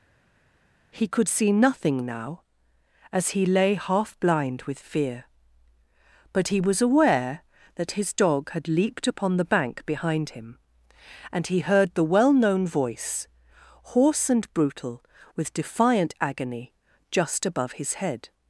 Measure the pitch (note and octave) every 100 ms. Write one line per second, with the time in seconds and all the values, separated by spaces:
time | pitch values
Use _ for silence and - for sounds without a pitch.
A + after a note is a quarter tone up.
0 | _ _ _ _ _ _ _ _ _ -
1 | A3 - F#3 - G#3 G3+ C4 C4 D#3+ C3
2 | B2 A#2 A#2 E3+ _ _ _ _ _ _
3 | - F#3 - G3+ F#3 F#3 F#3+ G3+ - F#3+
4 | G#3+ _ F3+ D#3+ C3+ B2+ - C3+ - D#3
5 | C#3 A#2+ - _ _ _ _ _ _ _
6 | _ _ _ F#3+ F3+ G3+ F#3 F#3+ A#3+ C#4+
7 | D4+ C#3 B2+ D3+ _ _ - - E3+ G3+
8 | G3+ - F#3+ C#3 - E3 E3 D#3+ G#3+ -
9 | - - G3 F3+ F3 G3+ B2 - - D3
10 | E3+ D#3 D3 B2 A2+ B2+ _ _ _ _
11 | - - - - E3 F#3 D3 G3 F#3+ -
12 | D#3+ F#3+ B3+ C#4 A3 F#3+ F#3 D#3+ B2+ A2+
13 | - - - _ _ - - - - B3
14 | C#4+ D4+ - A#3+ - - D3 - B2+ A#2+
15 | _ _ - - D#3 - - - A#3+ A3+
16 | D#3+ - D3 C#3 B2+ A#2+ B2 _ _ _
17 | _ F#3+ E3 - G3 D#3 B2+ - C#3+ -
18 | F#3+ A#2 - _